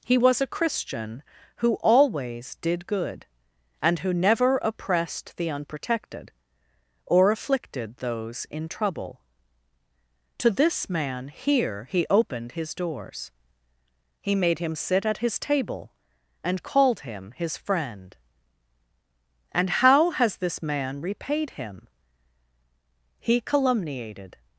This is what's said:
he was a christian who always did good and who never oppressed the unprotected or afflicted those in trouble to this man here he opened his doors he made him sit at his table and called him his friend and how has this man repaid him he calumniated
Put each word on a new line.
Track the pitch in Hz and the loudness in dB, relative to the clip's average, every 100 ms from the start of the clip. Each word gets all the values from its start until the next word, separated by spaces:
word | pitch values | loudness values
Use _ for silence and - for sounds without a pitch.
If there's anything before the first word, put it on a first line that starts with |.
he | - 247 | 2 4
was | 247 254 | 6 4
a | 269 | -2
christian | - 330 - - 120 110 117 - - - _ | 0 -2 -2 -6 -6 -6 -8 -14 -20 -20 _
who | 240 | 0
always | 226 190 240 285 165 123 120 120 | 2 6 6 6 2 -4 -6 -10
did | - 165 175 175 | -4 -2 -2 -2
good | 202 143 87 - _ _ _ _ _ | -2 -2 -6 -14 _ _ _ _ _
and | 156 170 | 0 2
who | 185 | 0
never | 180 185 220 254 262 | 2 4 4 2 2
oppressed | - - - 175 170 - - - | 0 -4 -2 0 0 -8 -14 -6
the | 165 | -4
unprotected | 143 151 147 - 233 _ 87 - _ _ _ _ _ _ _ | -4 -6 -10 -2 -2 _ -12 -12 _ _ _ _ _ _ _
or | - 180 190 | 2 6 6
afflicted | 214 - 269 - 131 110 120 | 2 0 -2 -2 -6 -6 -4
those | 123 117 113 120 | -4 -2 -4 -8
in | - 156 160 | -8 -8 -8
trouble | - 208 139 92 - _ _ _ _ _ _ _ _ _ _ _ - | -2 -2 -2 -8 -10 _ _ _ _ _ _ _ _ _ _ _ 0
to | 233 | 0
this | 190 330 - - | 4 0 0 -6
man | 175 139 127 135 | -4 -4 -6 -10
here | - - 285 139 101 123 | -6 0 0 0 -4 -4
he | 185 - | -2 2
opened | 202 226 120 120 | 2 2 -4 -6
his | 170 160 | -6 -8
doors | - 175 131 95 - - _ _ _ _ _ _ _ _ _ | -4 -6 -6 -10 -12 -16 _ _ _ _ _ _ _ _ _
he | - | -2
made | 196 175 170 | 2 2 0
him | 165 | -2
sit | 160 - 185 | -4 0 0
at | 214 214 | 2 -2
his | 240 - | -2 -4
table | - 294 175 95 98 _ _ _ _ _ | 0 0 0 -6 -10 _ _ _ _ _
and | 175 185 | -4 -4
called | - 277 269 220 | 0 4 4 2
him | 139 104 95 - | -6 -8 -10 -6
his | 165 - | -6 -6
friend | - 185 135 101 92 - _ _ _ _ _ _ _ _ _ _ _ _ _ | -2 -2 -2 -8 -14 -20 _ _ _ _ _ _ _ _ _ _ _ _ _
and | 175 185 | -2 0
how | - 262 277 339 | 4 6 6 4
has | - 233 - | 2 0 0
this | 180 - | -4 -4
man | 151 147 131 139 | -4 -2 -4 -4
repaid | 170 208 - 302 302 | -6 -8 -4 -4 -4
him | - 110 95 - _ _ _ _ _ _ _ _ _ _ _ _ _ | -6 -8 -10 -18 _ _ _ _ _ _ _ _ _ _ _ _ _
he | - 240 | 0 0
calumniated | - 285 262 240 165 135 110 101 95 - _ | 2 2 2 2 -2 -6 -8 -10 -14 -16 _